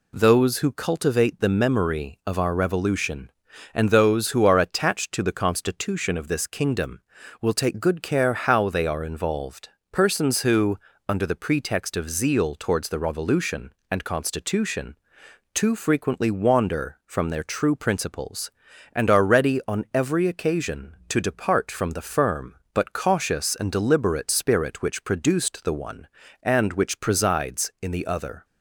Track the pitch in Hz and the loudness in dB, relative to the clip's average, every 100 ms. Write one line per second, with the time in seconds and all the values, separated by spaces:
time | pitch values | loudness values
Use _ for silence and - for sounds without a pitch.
0 | _ - 110 123 127 123 147 - - 165 | _ 4 6 6 4 2 -2 -2 -4 0
1 | 151 120 117 - 101 98 123 123 85 78 | 2 4 2 2 0 2 2 2 0 -2
2 | 69 - - 90 90 87 92 92 101 95 | -6 -10 -6 -2 0 0 0 0 0 0
3 | - 73 67 _ _ - - - 110 110 | -4 -8 -14 _ _ -20 -8 0 4 6
4 | 107 110 110 127 101 92 85 - 160 - | 6 4 0 4 6 6 4 0 -2 -2
5 | - - 92 - 92 87 - - - 196 | -6 -4 -4 -2 -2 -2 -6 -6 -6 -4
6 | - 85 76 82 - - 143 113 71 62 | -4 -4 -4 -6 -6 -2 -2 0 -4 -8
7 | _ - - - 113 110 135 110 175 175 | _ -20 -20 -4 -2 0 -2 0 -2 -2
8 | - 143 127 117 - 117 101 87 80 76 | -2 0 2 0 2 4 4 0 0 -2
9 | 80 80 85 73 67 - - _ _ - | -6 -4 -4 -4 -8 -14 -20 _ _ 0
10 | 196 - 147 120 123 113 104 98 _ _ | 0 2 0 0 2 2 2 -2 _ _
11 | - 98 90 87 - 151 - 98 - 92 | -4 -2 -2 -4 -2 -2 0 -4 -2 -6
12 | 80 80 135 135 80 71 - 82 - 78 | -6 -2 0 2 0 -2 -2 -2 -2 -4
13 | 82 76 80 165 - 69 64 _ _ 92 | -4 -4 0 0 -2 -8 -12 _ _ -6
14 | - 82 - 85 - 202 214 - 64 - | -4 -6 -4 -6 -4 -4 -2 -6 -10 -16
15 | _ _ - - _ - 214 226 - 151 | _ _ -20 -20 _ -2 0 0 0 0
16 | - 127 117 101 107 127 101 82 65 - | 0 0 0 2 4 4 2 -2 -6 -12
17 | _ - 82 80 - - 151 147 - 98 | _ -4 -2 -4 -6 -2 -2 0 -2 -2
18 | - - 65 - - _ _ - - - | -4 -8 -10 -10 -12 _ _ -20 -8 0
19 | 110 101 98 120 135 131 - 104 - 131 | 4 6 6 4 4 0 -2 -4 -2 -2
20 | 131 160 180 175 160 165 - 71 69 - | 0 0 -2 -2 -2 -2 -4 -8 -10 -20
21 | - 120 95 - - 175 - - 87 82 | -2 -2 -2 -4 0 0 0 -4 -4 -4
22 | - - 131 76 64 _ _ - - - | -4 0 0 -2 -10 _ _ -2 -2 -2
23 | 185 190 - 78 - - 101 98 107 156 | 0 0 0 -2 -4 -4 -2 0 2 2
24 | 101 78 - - - 104 71 - 85 - | 2 -2 -2 -2 2 0 0 -4 -6 -6
25 | - 92 131 180 - - - 76 67 110 | -4 0 0 0 -2 -4 -4 -4 -8 -14
26 | - _ - _ - 127 104 90 92 - | -20 _ -20 _ 0 2 2 0 -2 -2
27 | - 98 104 82 67 65 - _ 92 87 | -2 2 2 0 -4 -6 -6 _ -6 -4
28 | - 87 71 - _ _ | -4 -4 -6 -14 _ _